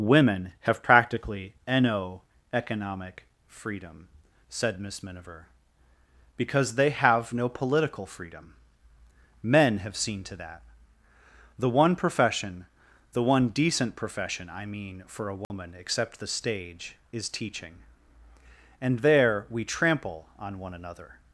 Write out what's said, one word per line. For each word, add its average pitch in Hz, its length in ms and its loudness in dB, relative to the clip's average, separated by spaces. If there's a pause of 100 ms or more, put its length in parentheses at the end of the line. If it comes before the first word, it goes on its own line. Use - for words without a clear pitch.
"Women 104 600 4
have - 200 0
practically 113 720 4 (140)
NO 107 560 0 (280)
economic 101 720 -6 (240)
freedom," 87 600 -12 (420)
said 104 300 -2
Miss 101 240 -10
Miniver, 87 460 -16 (880)
"because 123 360 0
they 139 160 4
have 120 440 4
no 120 140 -2
political 131 600 -2
freedom. 82 480 -16 (880)
Men 123 420 6
have 104 100 -10
seen 101 280 -4
to - 140 -12
that. 85 260 -14 (960)
The 127 100 2
one 156 260 4
profession, 110 720 0 (480)
the 123 80 0
one 127 280 4
decent 139 460 0
profession, 92 540 -8
I 92 160 -10
mean, 101 400 -12
for 107 240 -8
a 98 60 -6
woman 92 400 -12
except - 440 -4
the 107 60 -8
stage 90 720 -6 (140)
is 113 180 -8
teaching, 90 560 -10 (960)
and 127 200 0
there 123 500 4
we 113 160 -4
trample 107 720 -2
on 98 220 -10
one 92 140 -10
another. 87 460 -16 (140)